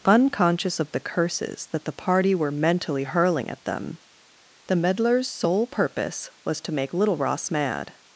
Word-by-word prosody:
Unconscious 190 -7 +4
of 155 -1 -2
the - - -2
curses 170 0 -2
that 155 -1 -4
the - - -3
party 190 +1 +2
were 155 -6 0
mentally 155 -1 +1
hurling 170 -1 +1
at - - -11
them, - - -6 0.7
the 185 - +2
meddlers' 230 +9 +2
sole 205 -1 +1
purpose 295 - -2
was 155 - -3
to - - -7
make 135 -1 -2
"Little 200 0 +2
Ross" 145 +5 -1
mad. 150 -4 -2
175 Hz, 160 wpm, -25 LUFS, 155-195 Hz, 0.7 s, Unconscious